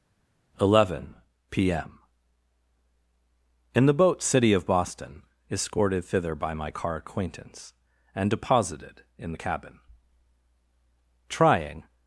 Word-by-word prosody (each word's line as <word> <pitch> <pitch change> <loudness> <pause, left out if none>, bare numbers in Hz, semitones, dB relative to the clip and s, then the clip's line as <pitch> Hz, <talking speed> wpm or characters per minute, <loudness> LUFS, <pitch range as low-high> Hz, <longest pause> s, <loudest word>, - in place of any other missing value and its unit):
Eleven, 105 +2 +3 0.3
P 95 -2 +1
M 80 -5 -7 1.7
In 125 - +6
the 145 - +6
boat 180 +3 +4
"City 120 -5 +4
of 95 -3 +1
Boston," 90 -2 -3 0.3
escorted 95 -4 -1
thither 90 -4 -2
by 75 +1 -5
my 75 -1 -7
car - - -6
acquaintance, - - -10 0.4
and 95 +2 -1
deposited 110 - -1
in 80 - -10
the 80 - -9
cabin. - - -8 1.5
Trying - - +2
95 Hz, 105 wpm, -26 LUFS, 85-110 Hz, 1.7 s, In